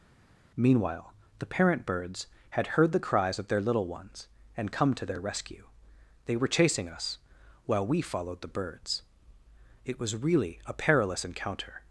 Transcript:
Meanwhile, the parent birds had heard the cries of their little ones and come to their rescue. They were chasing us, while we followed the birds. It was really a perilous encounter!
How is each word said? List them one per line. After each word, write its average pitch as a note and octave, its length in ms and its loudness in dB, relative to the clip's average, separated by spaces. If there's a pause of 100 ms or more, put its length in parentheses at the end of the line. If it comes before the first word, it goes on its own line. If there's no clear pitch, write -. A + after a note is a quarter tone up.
(560)
Meanwhile, A2 580 4 (260)
the - 80 -6
parent F3 380 2
birds F2+ 420 -4 (240)
had - 160 0
heard D#3+ 240 4
the F#3 80 2
cries F#2 400 2
of G2 80 -8
their G#2 140 2
little G#2+ 260 2
ones F2 400 -12 (280)
and G#2+ 160 -4
come C#3 220 2
to G#2 120 -6
their F#2 140 -6
rescue. - 440 -8 (640)
They A#2 100 -2
were B2+ 120 2
chasing C#3+ 400 2
us, - 300 -10 (480)
while G2+ 200 2
we D3+ 160 0
followed F2+ 400 -6
the F2 60 -12
birds. E2+ 540 -8 (840)
It B2+ 160 -6
was A2+ 160 -4
really A#2+ 500 0
a - 80 -10
perilous G#2+ 520 2
encounter! - 540 -8 (120)